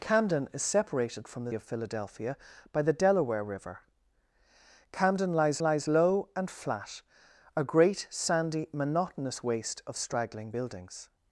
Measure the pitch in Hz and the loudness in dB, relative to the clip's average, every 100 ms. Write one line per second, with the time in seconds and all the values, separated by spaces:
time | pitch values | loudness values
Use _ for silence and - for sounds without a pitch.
0 | - 220 214 156 135 139 - 202 214 135 | 4 2 4 0 -2 -4 0 0 0 0
1 | 117 - - 131 120 110 - 117 110 110 | -2 -4 -12 -8 -6 -6 -6 -6 -4 -6
2 | 101 - 110 139 - - - 151 151 151 | -8 -6 -8 -8 -14 -20 -4 0 2 4
3 | 190 196 127 110 104 98 90 92 _ _ | 4 4 2 0 -2 -8 -10 -14 _ _
4 | _ _ _ _ _ _ - - _ - | _ _ _ _ _ _ -20 -20 _ 2
5 | 190 190 190 165 151 143 160 151 151 156 | 2 2 0 2 2 2 2 2 4 4
6 | 175 196 - 190 190 - 147 107 - - | 6 2 -2 -6 -6 -6 -6 -6 -6 -16
7 | _ _ _ _ - - 135 160 175 196 | _ _ _ _ -6 -4 2 6 6 4
8 | - - - 165 165 160 156 147 143 160 | -8 -6 0 2 2 -2 -4 -2 0 0
9 | 180 - 135 - 123 117 110 - - 123 | -2 -4 -6 -4 -2 -2 -4 -10 -10 -10
10 | - 123 113 110 110 117 123 104 90 - | -4 -4 -4 -8 -8 -6 -6 -8 -14 -18
11 | - _ _ | -18 _ _